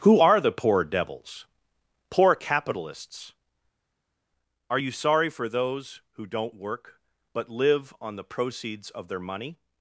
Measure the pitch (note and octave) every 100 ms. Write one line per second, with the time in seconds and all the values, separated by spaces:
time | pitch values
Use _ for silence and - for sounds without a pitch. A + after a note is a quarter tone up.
0 | G3+ A3 E3+ G#3 C3+ - A#2 F#2+ D#2 F2+
1 | E2 C2+ - - - _ _ _ _ _
2 | _ - F#3+ D#3+ - D3 C#3+ A2 D#2 C#2+
3 | - - - _ _ _ _ _ _ _
4 | _ _ _ _ _ _ _ C3 C3+ A#2
5 | D3+ D#3 D#3+ - A2+ A#2+ B2+ C3+ C3 -
6 | _ - G#2 A2 A2 G#2+ G2+ A#2+ - _
7 | _ _ _ A#2 A#2+ A#2 C#3 D3 C3+ -
8 | A2+ G2+ F#2 - B2 A#2+ A#2 G#2+ - -
9 | F2 F#2+ F2+ F#2+ C3 E3+ _ _